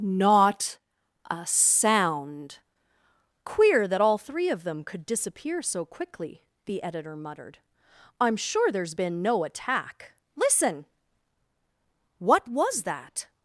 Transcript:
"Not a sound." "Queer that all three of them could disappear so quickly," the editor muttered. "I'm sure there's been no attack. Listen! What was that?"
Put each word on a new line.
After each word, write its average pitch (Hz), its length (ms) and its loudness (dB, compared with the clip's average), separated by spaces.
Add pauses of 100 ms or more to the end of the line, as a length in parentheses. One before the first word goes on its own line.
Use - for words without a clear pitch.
"Not 196 760 4 (500)
a 165 160 -6
sound." 147 1120 0 (840)
"Queer 349 440 4
that 185 140 0
all 214 160 4
three 339 320 -4
of 180 140 -4
them 156 200 -6
could 170 220 -12
disappear 285 560 -6
so - 220 -6
quickly," - 600 -12 (220)
the 196 160 -6
editor 156 340 -10
muttered. 151 440 -14 (600)
"I'm 233 160 2
sure 427 340 0
there's 180 240 -4
been 175 300 -4
no 202 220 0
attack. - 680 -6 (240)
Listen! 285 500 0 (1300)
What 196 300 4
was 285 340 -2
that?" 143 460 -10 (160)